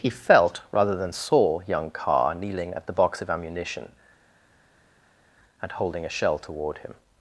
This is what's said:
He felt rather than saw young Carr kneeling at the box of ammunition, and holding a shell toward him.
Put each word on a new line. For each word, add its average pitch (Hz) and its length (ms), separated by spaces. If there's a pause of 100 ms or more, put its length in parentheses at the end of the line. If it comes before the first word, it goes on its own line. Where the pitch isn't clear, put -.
He 131 80
felt 110 520 (100)
rather 101 240
than 90 180
saw 87 560
young 80 240
Carr 71 420
kneeling 90 400
at 82 140
the 95 60
box 90 280
of 95 80
ammunition, 85 640 (1700)
and 82 80
holding 87 340
a 78 60
shell 76 300
toward 76 380
him. - 180 (240)